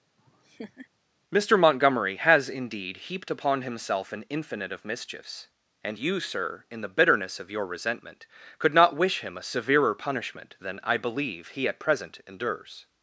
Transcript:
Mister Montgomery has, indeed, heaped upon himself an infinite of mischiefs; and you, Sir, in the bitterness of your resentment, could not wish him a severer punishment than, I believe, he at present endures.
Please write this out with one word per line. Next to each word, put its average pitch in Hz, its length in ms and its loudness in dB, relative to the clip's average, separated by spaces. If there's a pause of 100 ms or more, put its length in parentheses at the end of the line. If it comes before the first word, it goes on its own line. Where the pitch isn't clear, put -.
(1300)
Mister 202 280 4
Montgomery 131 600 4
has, 147 320 6
indeed, 110 480 -8
heaped - 340 -10
upon 135 320 0
himself 110 500 -6
an 107 160 -10
infinite 120 420 -6
of 95 140 -12
mischiefs; - 640 -12 (340)
and 107 160 -8
you, 160 240 -4
Sir, 92 500 -6
in 113 120 -10
the 98 120 -8
bitterness 123 460 2
of 90 100 -14
your 104 140 -4
resentment, 87 640 -8 (320)
could 147 160 2
not 170 200 8
wish 175 260 0
him 92 180 -8
a - 100 -12
severer 127 460 2
punishment 117 680 -6
than, 95 240 -8
I 117 140 2
believe, 113 500 -6
he 135 180 -4
at 101 140 -2
present 110 480 -2
endures. 98 560 -8 (180)